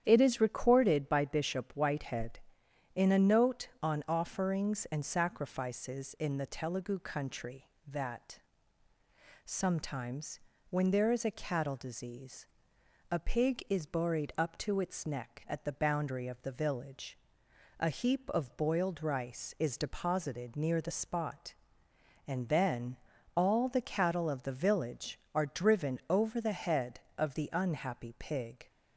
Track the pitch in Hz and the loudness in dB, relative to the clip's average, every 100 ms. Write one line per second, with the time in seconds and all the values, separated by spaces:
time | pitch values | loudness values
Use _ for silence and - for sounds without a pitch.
0 | - 220 262 233 220 - - 247 226 147 | 8 8 8 6 2 4 6 8 8 4
1 | 139 147 143 151 139 131 123 143 143 147 | 4 2 4 0 0 -4 -6 0 0 0
2 | - 117 117 - - - _ _ _ - | -4 -4 -4 -6 -18 -20 _ _ _ 2
3 | 190 190 196 220 247 254 - _ 160 147 | 4 6 6 6 6 0 -12 _ -2 -2
4 | - 165 - - 190 196 202 214 - 151 | 0 -2 -2 -2 -2 0 0 -2 -4 -4
5 | 143 180 175 - 143 - 127 120 - 135 | -2 -2 -2 -2 -6 -4 -6 -6 -10 -10
6 | 135 - 151 139 139 - 165 185 180 190 | -10 -4 -2 -2 -4 -4 -4 -4 -4 -4
7 | - 151 135 - 123 135 _ _ 143 143 | -4 -6 -4 -6 -10 -14 _ _ -10 -6
8 | 131 117 - - _ _ _ _ _ _ | -6 -6 -14 -20 _ _ _ _ _ _
9 | _ _ - - - - 190 165 - 135 | _ _ -20 -20 -12 -2 2 0 -2 -6
10 | 120 135 151 - - _ _ 180 185 202 | -6 -8 -10 -16 -20 _ _ 2 4 4
11 | 220 240 226 - - 170 147 135 131 117 | 2 2 -2 -6 -4 -2 -2 -4 -8 -8
12 | 123 123 131 - - _ _ _ _ _ | -10 -10 -14 -18 -20 _ _ _ _ _
13 | _ 175 - 233 254 247 - 196 151 165 | _ -2 2 4 4 0 -2 -4 -2 -2
14 | 170 160 147 - 165 - - 196 185 - | 0 0 -2 -2 -4 -2 -2 0 -2 -4
15 | 156 139 117 - - 143 - 131 151 147 | -4 -4 -6 -16 -10 -6 -6 0 2 2
16 | 147 127 123 123 135 127 151 127 135 135 | 0 -4 -6 -6 -8 -2 0 0 -6 -14
17 | - - _ _ _ - - - 165 - | -16 -16 _ _ _ -20 -20 -4 -2 0
18 | 247 262 - - 131 - 156 165 185 165 | 0 0 0 -2 -4 -2 0 2 0 -2
19 | 156 135 123 - - - 151 - 131 - | -2 -2 -4 -10 -14 -4 -4 -2 -8 -4
20 | 175 185 151 120 123 143 156 165 151 - | -2 -2 -2 -8 -8 -4 0 0 -2 -8
21 | - 175 151 - - - _ _ _ _ | -4 -4 -4 -8 -18 -20 _ _ _ _
22 | _ _ - 127 120 156 190 120 123 127 | _ _ -6 -4 2 2 2 0 -4 -10
23 | - _ - - 185 220 254 247 - - | -18 _ -4 0 2 2 2 -2 -2 0
24 | 175 175 165 135 139 131 185 202 120 120 | 2 2 -2 -2 -6 0 0 2 -2 -8
25 | - - _ 156 147 - 196 214 139 127 | -12 -12 _ -2 -2 0 2 4 2 -4
26 | - 190 220 240 220 175 - 151 123 - | 0 2 2 -2 -4 -4 0 0 0 -8
27 | _ - 151 147 147 170 190 147 135 120 | _ -4 -2 -2 -2 -2 -2 -2 -4 -8
28 | 117 - - 143 117 120 - _ _ | -12 -12 -4 -4 -4 -12 -20 _ _